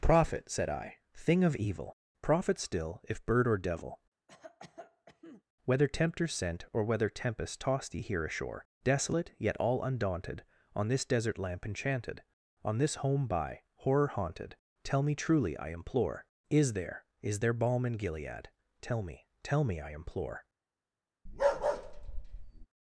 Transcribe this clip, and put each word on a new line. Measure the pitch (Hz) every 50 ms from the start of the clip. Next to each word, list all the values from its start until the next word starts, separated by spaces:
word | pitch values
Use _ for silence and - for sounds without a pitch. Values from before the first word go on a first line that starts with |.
"Prophet!" | - - 160 165 156 - - - - -
said | - - 90
I, | - 73 65 53 - - _ _ _ _
"thing | - - - 170 185 185
of | 170 143
evil! | - 98 104 90 - - - - _ _ _ _ _ -
prophet | - 151 175 - - 190
still, | - - - - 87 80 80 87 - -
if | - 113 - -
bird | - 113 123 123
or | 123 110 95
devil! | 92 90 85 80 - - - _ _ _ _ _ _ _ - _ - 320 _ _ - - _ - - _ _ _ _ - - _ - 330 262 202 _ _ _ _ _
Whether | - 127 135 147
Tempter | 135 - - 165 165 - - 170
sent, | 156 - - 92 87 82 87 - - -
or | 117 104
whether | 113 113 107 110
tempest | 98 _ - - 123 110 - - - - -
tossed | - 135 131 131 - -
thee | - 85
here | - - 104 85 80
ashore, | 78 - - 67 60 53 - - _ _ _ _
Desolate, | 127 135 139 - - - 165 170 - _
yet | _ 113 104 -
all | - - 113 131 -
undaunted, | - 127 135 117 107 98 90 82 - - - - - _ _ _ _ _ -
on | - 104 110
this | 131 135 -
desert | _ 127 117 113 113 -
lamp | - 95 92 90 95 -
enchanted | 107 101 - - 139 135 127 110 - - - - _ _ _ _ _ _ _
On | - 107 110
this | 113 143 151 -
home | - - 139 139 143 139
by | 110 92 82 76 65 60 - _ _ _
Horror | _ - 139 135 143 143
haunted | 139 - - 92 82 - - - - - _ _ _ _ _
tell | _ - - 139 143
me | 147 147
truly, | - - - 165 151 117 85 71
I | - - 78
implore, | 82 85 - - - 127 104 76 55 - - _ _ _ _ _
Is | 147 151 147 127
there, | 107 95 85 - - - _ _ _ _
is | - 104 104 101
there | 120 117
balm | 120 117 117 120 123 123 123
in | 120
Gilead? | 117 104 104 87 78 78 71 64 60 - - - _ _ _ _ _ _
tell | - - 123 113
me | 98 82 64 - _ _ _ _ -
tell | - 143 147
me, | 151 117 87 80
I | 71 76
implore!" | 73 76 87 - - 98 78 60 57 - - _ _ _ _ _ _ _ _ _ _ _ _ _ _ _ _ - - - 539 571 - - - - - - - - - - - - - - - - - - - - - - - _ _ _